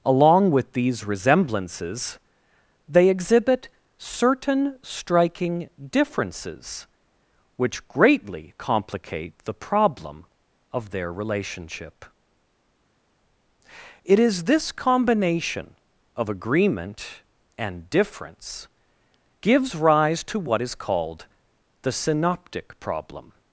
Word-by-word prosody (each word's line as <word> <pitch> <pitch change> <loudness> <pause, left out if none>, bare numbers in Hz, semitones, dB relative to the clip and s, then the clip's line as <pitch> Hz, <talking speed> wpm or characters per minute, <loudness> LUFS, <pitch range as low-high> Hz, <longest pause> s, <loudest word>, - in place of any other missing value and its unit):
Along 155 +9 +7
with 135 -7 +1
these 125 -3 -1
resemblances 105 - 0 0.7
they 175 +5 +7
exhibit 230 +7 +2 0.3
certain 270 +2 0
striking 170 -2 -1 0.2
differences 290 +2 -3 0.7
which - - -3
greatly 290 - +3
complicate - - -5
the - - -7
problem 195 - -1 0.5
of 120 -5 -6
their 90 -3 -6
relationship. 100 -4 -8 2.0
It 195 - +6
is 220 -7 +3
this 310 - +2
combination 230 - 0 0.4
of 115 -2 -4
agreement 110 - -1 0.4
and 90 -6 -8
difference 205 0 -3 0.7
gives 265 +3 +3
rise 155 0 +4
to 220 - -5
what 120 - -1
is 125 -1 -6
called 80 -1 -4 0.6
the 130 - -2
synoptic 160 +6 -3
problem. - - -9
165 Hz, 85 wpm, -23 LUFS, -, 2.0 s, Along